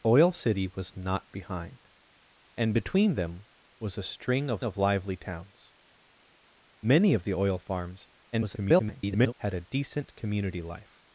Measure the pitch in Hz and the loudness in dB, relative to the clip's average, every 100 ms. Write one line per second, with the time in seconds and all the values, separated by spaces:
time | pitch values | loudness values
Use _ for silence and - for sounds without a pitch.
0 | 113 123 175 175 117 95 95 - 90 - | 6 6 6 2 0 0 -2 -4 -8 -6
1 | 92 95 - 104 87 90 85 131 _ _ | -2 -2 -4 -12 -6 -8 -8 -14 _ _
2 | _ _ _ _ _ - 113 110 - 190 | _ _ _ _ _ -2 0 0 0 2
3 | 214 113 85 87 - _ _ _ 110 104 | 2 2 -2 -6 -16 _ _ _ -8 -6
4 | - - - 127 143 104 117 98 98 98 | -10 -8 -2 -2 0 -4 -4 0 2 2
5 | 98 92 - 85 92 _ - _ _ _ | -2 -6 -6 -10 -12 _ -20 _ _ _
6 | _ _ _ _ _ _ _ _ 110 147 | _ _ _ _ _ _ _ _ 4 6
7 | 202 113 101 90 98 92 - 92 87 92 | 6 2 0 0 0 0 -2 -4 -4 -10
8 | - _ _ 113 110 - 98 175 107 - | -20 _ _ -4 -2 -4 2 4 2 -4
9 | 101 98 123 - 104 92 90 139 139 147 | -2 2 2 2 -4 -4 -4 -4 -2 -6
10 | 143 - 107 104 98 90 82 85 - - | -8 -8 -4 -2 -2 -4 -8 -12 -16 -20
11 | _ | _